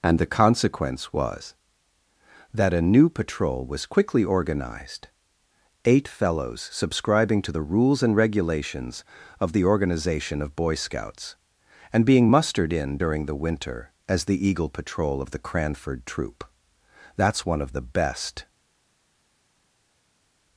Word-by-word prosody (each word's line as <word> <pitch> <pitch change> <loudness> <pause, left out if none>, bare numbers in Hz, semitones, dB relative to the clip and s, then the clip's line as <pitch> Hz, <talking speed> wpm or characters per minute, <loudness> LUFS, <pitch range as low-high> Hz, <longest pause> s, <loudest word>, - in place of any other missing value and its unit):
And 85 -1 +4
the - - +1
consequence 105 - +2
was - - -4 1.0
that 95 -2 +2
a 85 - +2
new 115 - +8
patrol 65 - -4
was 70 +3 -6
quickly 175 - +2
organized, 80 -10 -4 0.8
eight 130 +4 +5
fellows 85 -2 -3
subscribing 110 0 +1
to - - -5
the 80 -1 -4
rules 120 - +2
and 115 -4 +3
regulations 85 - -1 0.4
of - - -1
the 95 -3 +2
organization 85 -7 0
of 75 0 -7
Boy 80 -1 -1
Scouts, - - -7 0.6
and 115 +1 +5
being 125 -3 +7
mustered 115 - +3
in 70 -4 -3
during 75 -1 -2
the 75 - -5
winter 80 +3 -6 0.2
as - - 0
the 100 0 0
Eagle 85 -5 0
Patrol 70 -1 -5
of 65 - -9
the - - -9
Cranford 75 -5 -5
Troop. - - -8 0.7
"That's - - +1
one 80 -4 -1
of 65 -3 -7
the - - -6
best 60 - -4
85 Hz, 130 wpm, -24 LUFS, 75-105 Hz, 1.0 s, new